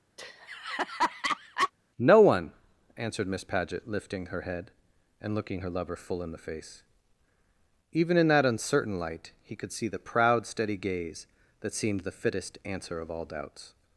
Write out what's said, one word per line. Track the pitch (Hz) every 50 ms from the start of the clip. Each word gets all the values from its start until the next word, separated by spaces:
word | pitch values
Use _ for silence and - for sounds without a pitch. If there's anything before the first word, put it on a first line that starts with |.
| _ _ _ - - - - - - - - - - - - - - - - - 320 339 - - - 571 - - - - _ - - - _ _ _ _ _ -
"No | 117 139 196 220
one," | 208 165 110 92 82 - - _ _ _ _ _ _ _ _
answered | - 120 110 - - 104
Miss | 92 95 90 -
Paget, | - - 95 87 - 92 - -
lifting | 117 104 98 - - - 92 90
her | 87 98 87
head, | - 92 90 85 92 - _ _ _ _ _ _ _ _ _ _
and | - 107 107
looking | 107 101 - 101 90
her | 95 90
lover | 87 90 87 82 87
full | - - - 95 87
in | 87 82
the | 80 -
face. | - 82 80 80 - - - - _ _ _ _ _ _ _ _ _ _ _ _ _ _ _ _ _ _ _ _ _ _
Even | - 160 170 160 175
in | 170 165 160
that | 147 147 135
uncertain | 131 113 107 - - - 147 - 110 98 87
light | 85 82 82 82 - - _ _
he | _ - 110
could | - - 98
see | - - 120 104
the | 98 92
proud | _ - - 120 117 117 120 117 104
steady | - - - 113 107 104 92
gaze | 98 98 92 90 85 82 76 - - _ _ _ _ _ _ _
that | - 104 -
seemed | - - 110 101 95
the | 85 95
fittest | - - - 117 101 95 - - - - -
answer | - 98 87 - - 87 82
of | 82 80
all | 82 82 82
doubts. | 78 80 76 71 - _ - - - _ _ _ _ _